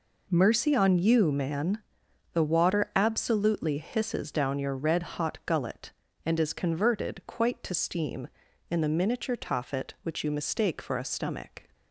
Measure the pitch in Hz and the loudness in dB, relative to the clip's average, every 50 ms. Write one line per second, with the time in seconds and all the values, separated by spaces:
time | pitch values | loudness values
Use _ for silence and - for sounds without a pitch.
0 | _ _ _ _ _ _ 170 170 185 208 233 - - 302 294 233 196 190 185 175 | _ _ _ _ _ _ 4 4 6 6 4 2 2 2 2 4 4 4 4 4
1 | 175 214 247 240 196 156 139 143 135 135 147 139 151 180 - 320 _ _ _ _ | 4 4 6 6 4 4 2 0 -2 -2 -2 -2 -2 -2 -2 -4 _ _ _ _
2 | _ _ _ _ _ _ _ 170 156 147 160 165 170 185 196 208 - - _ 190 | _ _ _ _ _ _ _ 0 2 2 2 4 4 4 4 2 0 0 _ 2
3 | 202 226 226 - - - 226 208 196 214 214 - - 160 143 151 - - - 220 | 2 2 0 -2 -2 0 0 2 2 2 0 2 0 -2 -2 -2 -6 -4 -2 -2
4 | 214 - - - - 156 - 156 143 135 139 143 139 139 135 131 139 156 165 175 | -2 -2 -4 -4 -6 -2 -2 0 0 0 0 -2 -2 -2 -2 0 2 2 2 2
5 | 165 - - - 165 160 - - _ - 170 151 123 110 - - - - _ _ | 0 -4 -4 -4 -4 -4 -4 -8 _ -2 -2 0 -2 -4 -8 -12 -16 -20 _ _
6 | _ _ _ _ _ 160 165 160 160 151 - - - 170 165 160 202 240 226 - | _ _ _ _ _ -2 0 0 0 -2 -2 -2 0 0 0 2 2 0 0 0
7 | 85 85 - - _ - - - 226 247 - _ - - - - - - - 180 | -4 -6 -6 -8 _ -16 -2 0 0 0 0 _ -8 -8 -6 -6 -6 -4 -2 -2
8 | 156 - - - 123 - _ _ _ _ _ _ _ _ 170 170 156 151 151 165 | -2 -2 -4 -6 -10 -10 _ _ _ _ _ _ _ _ 0 0 2 2 2 2
9 | 185 208 247 247 - - 247 - - - 147 123 123 - - 131 - - - _ | 2 0 0 -2 -2 -6 -6 -6 -2 -4 -2 -4 -2 -4 -6 -6 -6 -6 -12 _
10 | _ 170 - - - 151 147 147 - - - - 220 190 - - - - 135 120 | _ -6 -6 -2 -2 -2 -2 -2 -4 -4 -2 0 0 0 -2 -4 -6 -4 -4 -4
11 | 139 - - - - 185 151 - - - _ - - _ _ _ _ _ | -4 -6 -6 -6 -4 -4 -6 -6 -10 -12 _ -20 -20 _ _ _ _ _